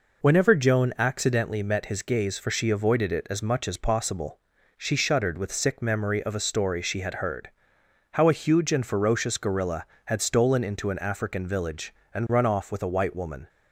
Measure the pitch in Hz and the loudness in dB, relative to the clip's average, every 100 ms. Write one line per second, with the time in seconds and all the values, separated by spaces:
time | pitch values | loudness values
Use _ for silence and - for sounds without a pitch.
0 | _ _ 143 170 190 180 127 127 127 - | _ _ 4 6 6 6 6 4 2 0
1 | 120 - 131 120 110 107 101 104 - 101 | -2 0 2 2 0 -4 -2 -2 -2 -8
2 | - 120 98 - - - 117 104 107 120 | -2 0 0 -2 -4 -2 0 2 2 2
3 | 98 85 - 98 107 117 - 90 113 113 | 0 -2 -4 -4 -2 -2 -2 -4 0 0
4 | - 92 76 - _ _ _ _ - 147 | -2 -6 -6 -10 _ _ _ _ -4 -2
5 | - 143 98 80 95 - 143 - 117 110 | 2 0 0 -2 -6 -2 -2 -2 -2 0
6 | 104 104 - 104 - 113 95 87 - 95 | 0 -2 -2 -4 -2 -2 0 -2 -4 -4
7 | 92 - 90 64 - _ _ _ _ _ | -6 -6 -6 -6 -12 _ _ _ _ _
8 | _ - 165 151 - 165 160 143 120 101 | _ 2 4 4 2 2 2 -2 0 0
9 | 104 117 120 - 104 95 90 82 - _ | 2 2 -2 -4 -2 -2 -2 -4 -8 _
10 | - 110 - 120 123 131 101 101 101 92 | -6 -4 2 2 4 2 0 -4 -4 -2
11 | 98 98 107 95 92 98 85 78 - _ | -4 -4 -4 -4 -2 -2 -2 -6 -14 _
12 | _ 101 113 120 120 101 - 101 95 92 | _ -6 2 2 4 0 -4 -6 -2 -2
13 | 98 87 85 69 - _ _ | -2 -4 -8 -8 -14 _ _